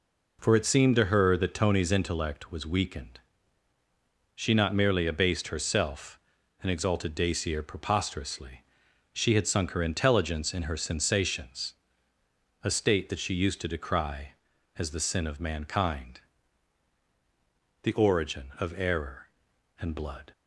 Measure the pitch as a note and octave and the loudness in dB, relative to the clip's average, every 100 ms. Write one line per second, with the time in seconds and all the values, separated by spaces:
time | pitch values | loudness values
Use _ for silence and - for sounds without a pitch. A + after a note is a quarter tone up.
0 | _ _ _ _ - A2+ - C#3 C3 A#2 | _ _ _ _ 4 4 4 4 6 6
1 | F#2+ G#2 F#2 F2+ F2+ - G#2+ G2 F2 G2 | 4 6 6 4 0 2 4 4 4 0
2 | F2+ E2+ D#2 C#2+ - E2 D#2 F#2 F#2 - | 0 -2 -4 -6 -10 -10 -2 0 0 -4
3 | B1 - _ _ _ _ _ _ _ _ | -14 -20 _ _ _ _ _ _ _ _
4 | _ _ _ - - A2 G2 G2+ G2+ F#2 | _ _ _ -6 2 4 4 2 2 2
5 | E2 D#2+ F#2 E2+ - D2+ - G#2+ D#2+ D2 | 0 2 0 0 -6 -6 0 0 0 -4
6 | - - _ _ _ _ G2 F2 F#2+ F2 | -16 -20 _ _ _ _ -4 -2 -2 -2
7 | E2+ D#2 F2 D#2+ F2+ D2+ D2+ E2+ - G#2 | -4 -2 -2 -2 -4 -6 -6 -10 -2 -2
8 | - - C#2 - C2+ B1 _ _ _ _ | -2 -8 -10 -12 -14 -16 _ _ _ _
9 | _ - - G#2+ G2 G#2+ F2+ F2+ E2 D#2+ | _ -2 2 2 2 0 0 -2 -2 0
10 | C3+ A2+ E2 D#2+ D#2 F2+ E2 D#2+ - E2 | 4 4 2 -4 -4 -4 -4 -4 -4 -4
11 | - G2+ F#2 - C2+ - - _ _ _ | 0 0 0 -4 -10 -12 -12 _ _ _
12 | _ _ _ _ _ _ G2+ - - G2+ | _ _ _ _ _ _ -4 0 2 2
13 | - F#2+ - F2+ F#2+ - E2+ E2 - F2+ | 0 -8 -4 0 0 0 -6 -8 -2 -2
14 | D2+ C#2+ C#2+ _ _ _ _ - E2 D#2+ | -2 -8 -12 _ _ _ _ -6 -6 -4
15 | - F#2+ D#2 D2 D#2+ D#2 D2+ G#2 F2+ D2 | -4 -2 -4 -4 -6 -6 -4 -2 -2 -4
16 | B1 - _ _ _ _ _ _ _ _ | -10 -20 _ _ _ _ _ _ _ _
17 | _ _ _ _ _ _ _ _ - A2 | _ _ _ _ _ _ _ _ -2 4
18 | G#2+ F2 D2+ D2 C#2 - F2+ F#2 F#2 E2+ | 4 4 0 -6 -10 -6 -6 -2 0 0
19 | C#2 - - _ _ _ _ _ E2+ D#2+ | -2 -12 -20 _ _ _ _ _ -8 -6
20 | D2+ C#2+ - _ | -8 -10 -18 _